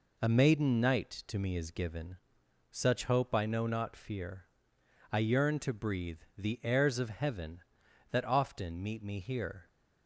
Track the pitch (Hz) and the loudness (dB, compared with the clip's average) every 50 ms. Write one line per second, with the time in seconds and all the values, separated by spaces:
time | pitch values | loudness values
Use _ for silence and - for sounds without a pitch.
0 | _ _ _ _ - 113 113 120 135 151 160 143 151 139 123 113 117 127 135 107 | _ _ _ _ 0 4 6 8 8 8 6 6 4 4 4 4 4 4 2 2
1 | - _ - - - - - 98 98 95 90 87 82 80 - - 90 85 80 82 | 0 _ -12 -14 -10 -6 -4 -2 -2 0 -2 -2 -4 -4 -4 -4 -4 -4 -4 -6
2 | 80 87 90 - _ _ _ _ _ _ _ _ _ _ - - - 127 123 - | -8 -8 -12 -16 _ _ _ _ _ _ _ _ _ _ -10 -2 0 0 0 0
3 | - - 123 127 127 - - 107 107 110 110 113 113 113 113 113 117 - - - | 0 2 2 2 2 2 0 0 0 0 0 0 0 0 -2 -2 -4 -6 -8 -16
4 | - - 107 98 90 92 95 95 - _ _ _ _ _ _ _ _ _ _ _ | -10 -8 -6 -6 -6 -6 -8 -12 -16 _ _ _ _ _ _ _ _ _ _ _
5 | - - - 107 110 110 120 131 143 147 151 143 - 139 117 101 113 107 101 92 | -10 -2 0 0 2 4 2 4 4 2 0 0 -2 -4 -4 -2 -2 -2 -2 -2
6 | 87 85 80 - - _ _ - 95 107 120 - - 117 123 135 143 147 120 123 | -4 -6 -8 -10 -16 _ _ -4 -2 -2 -2 -2 -2 0 2 4 2 2 2 0
7 | 127 107 104 - 143 147 117 92 80 78 85 87 - _ _ _ _ _ _ _ | -4 -4 -4 -4 -4 -4 -4 -4 -8 -8 -10 -14 -18 _ _ _ _ _ _ _
8 | _ _ - 127 - 113 127 139 135 - - - 98 85 82 87 95 107 113 113 | _ _ -2 -2 0 2 2 2 2 0 -4 -6 -6 -4 -4 -4 -4 -6 -6 -6
9 | - 101 101 98 87 127 131 123 101 85 - 95 - _ _ _ _ _ _ _ | -6 -6 -6 -6 -6 -6 -4 -4 -4 -6 -8 -12 -18 _ _ _ _ _ _ _
10 | _ | _